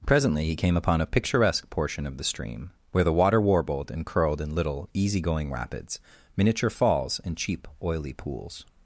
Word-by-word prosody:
Presently 135 - +4
he 80 0 -1
came 90 +2 +2
upon 85 -1 +2
a 80 - +1
picturesque - - +2
portion 70 - -3
of 65 -2 -8
the 70 - -10
stream - - -4 0.2
where 90 - +4
the 85 -2 +2
water 95 +6 +5
warbled 85 -9 +1
and 80 0 -7
curled 75 -3 +1
in 75 0 -6
little 75 -4 -3
easy 100 -1 +1
going 80 -3 -2
rapids, 65 -1 -7 0.4
miniature 110 +3 +3
falls, - - +1
and 80 -3 -6
cheap - - -4
oily 80 -6 -4
pools. - - -10
80 Hz, 185 wpm, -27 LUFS, 75-90 Hz, 0.4 s, water